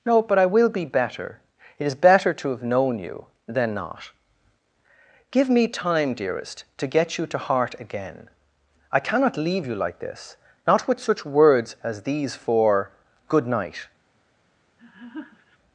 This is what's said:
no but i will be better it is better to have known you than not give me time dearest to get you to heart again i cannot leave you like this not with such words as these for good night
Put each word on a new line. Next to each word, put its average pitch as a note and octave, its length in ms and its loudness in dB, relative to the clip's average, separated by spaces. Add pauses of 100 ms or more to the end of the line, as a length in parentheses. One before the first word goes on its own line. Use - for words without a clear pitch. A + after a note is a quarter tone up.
no A#3 200 4
but G3+ 160 2
i F#3 80 4
will A3 220 4
be F3+ 160 -4
better A#2+ 540 -4 (380)
it D3 80 -4
is C#3+ 80 0
better F3+ 400 6
to - 160 -6
have A#2+ 140 -6
known B2 340 0
you - 280 -10 (220)
than A#2 280 -2
not E2 340 -10 (1200)
give C4 180 2
me A#3+ 200 4
time D#3+ 480 -2
dearest F#2+ 480 -8 (140)
to C#3+ 100 -4
get D#3+ 320 0
you D#3+ 80 -4
to D3 100 -8
heart B2+ 420 -2
again G2 480 -12 (640)
i C#3 80 2
cannot A#3+ 380 0
leave D#3+ 300 -4
you A#2 100 -6
like F2 240 -4
this - 380 -14 (280)
not F#3 220 2
with B3+ 140 -2
such - 240 -2
words C#3+ 580 4
as G#2+ 200 -6
these C#3 300 -4
for A2 580 2 (360)
good D3+ 180 2
night G#2+ 440 -6 (1900)